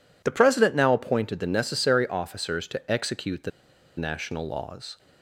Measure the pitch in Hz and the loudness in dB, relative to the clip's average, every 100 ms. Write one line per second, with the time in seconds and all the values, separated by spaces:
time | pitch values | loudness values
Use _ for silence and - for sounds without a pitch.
0 | _ _ - - 254 262 214 147 135 123 | _ _ -16 4 4 6 4 6 4 4
1 | - 117 107 90 90 98 120 - 139 127 | 2 0 0 -4 0 0 0 0 2 2
2 | 123 92 87 - - 85 - - - 117 | 2 -2 -6 -8 -4 -4 -4 -8 -2 -2
3 | - 113 101 90 - _ _ _ _ - | -2 -6 -4 -4 -8 _ _ _ _ -6
4 | 80 78 - 85 80 - - 90 - - | -4 -4 -6 -6 -4 -6 -8 -12 -16 -18
5 | _ _ | _ _